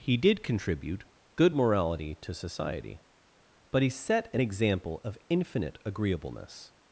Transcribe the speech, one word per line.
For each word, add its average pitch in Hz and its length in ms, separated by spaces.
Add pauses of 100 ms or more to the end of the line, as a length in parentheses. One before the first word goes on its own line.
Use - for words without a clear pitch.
He 123 160
did 196 240
contribute 87 640 (300)
good 165 200
morality 85 680
to - 120
society, 76 680 (720)
but 131 100
he 135 60
set - 460
an 120 80
example 98 640
of 104 160 (100)
infinite 135 560
agreeableness. 87 880 (180)